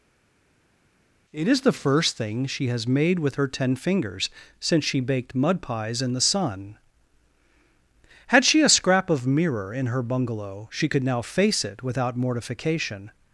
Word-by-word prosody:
It 155 +3 -4
is 275 -1 +4
the 240 -4 +4
first 150 +3 +1
thing 115 +3 -5
she 135 0 -4
has 120 -1 -4
made 155 +8 +2
with 140 -4 -2
her 140 -1 0
ten 130 -1 -2
fingers 140 - -2 0.3
since 160 -4 +1
she 140 - 0
baked 130 0 -4
mud 160 +7 +1
pies 115 +1 -5
in 125 -1 -2
the 125 - -4
sun! 110 - 0 1.5
Had 275 - +7
she 310 +4 +7
a 275 - +6
scrap 190 0 +5
of 140 -6 0
mirror 130 - -1
in 135 -1 -3
her 130 +2 -2
bungalow 115 -4 -5
she 155 - -2
could 140 -2 -1
now 125 -2 -1
face 190 - +1
it 105 +3 -11
without 125 -1 -3
mortification. 125 -2 -4
130 Hz, 160 wpm, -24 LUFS, 120-160 Hz, 1.5 s, Had